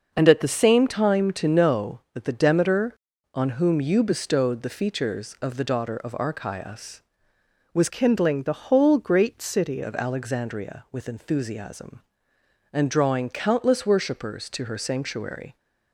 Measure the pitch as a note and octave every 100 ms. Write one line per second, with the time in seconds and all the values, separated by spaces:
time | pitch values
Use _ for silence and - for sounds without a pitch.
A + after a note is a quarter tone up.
0 | _ - D#3+ D#3 D3 - A3 A#3 C4 G#3
1 | G#3+ G3 G3 F#3+ D#3 D#3+ E3+ A#2 G#2 A#2
2 | _ A#2+ - A#2 D3+ E3 F3 F#3+ A3+ _
3 | _ _ _ - C3 A#2+ F3 D#3+ C#3 G#3
4 | G#3+ F3 - C#3+ B2+ A#2+ D#3 - G3+ -
5 | A#2+ G2 G#2+ - C3+ B2 B2+ B2 A2+ A2+
6 | A#2+ A2+ C3+ D3+ A2+ F#2+ - G#2+ - -
7 | _ _ _ _ _ _ _ E3+ E3 -
8 | B3 A3+ E3+ C#3 C3+ D3+ - C4 D4 D4
9 | - F3+ A3+ _ - G#3 D#3+ C3+ C3+ A2
10 | B2+ C3 B2 B2 A#2 A2 - - _ B2+
11 | - A2+ - D3+ A2+ G#2+ G2+ - - -
12 | _ _ _ _ _ _ _ C#3+ C#3+ D3+
13 | C#3 C3 B2 - G#3 A#3+ - B3 G#3 G3
14 | - C3 A2 G2+ - - A#2+ G#2+ - C3
15 | C#3 A#2 G#2 - - _ _ _ _